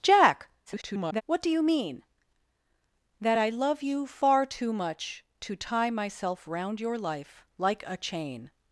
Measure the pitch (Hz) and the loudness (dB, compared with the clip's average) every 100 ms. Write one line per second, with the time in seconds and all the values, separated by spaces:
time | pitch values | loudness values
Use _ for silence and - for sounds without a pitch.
0 | - 403 277 - - _ - 208 - 202 | 8 8 8 4 -10 _ -12 -12 -6 -4
1 | 165 220 - 330 339 320 311 311 185 127 | -2 -4 -2 0 2 2 2 2 -2 -8
2 | _ _ _ _ _ _ _ _ _ _ | _ _ _ _ _ _ _ _ _ _
3 | _ _ 220 226 220 233 277 294 277 277 | _ _ 0 2 0 0 0 0 -2 -4
4 | 277 - 277 269 269 - 233 220 175 - | -6 2 4 4 2 -4 -4 -2 -4 -6
5 | - - _ _ - 196 - 233 233 226 | -10 -12 _ _ -12 -10 -4 -2 0 -2
6 | 202 - 185 180 - 170 190 214 226 233 | -6 -4 -4 -4 -6 -6 -4 -4 -4 -4
7 | 185 151 143 - _ - 185 214 - 185 | -4 -6 -10 -20 _ -2 0 0 -6 -10
8 | - 170 151 120 123 _ _ | -6 -6 -6 -10 -14 _ _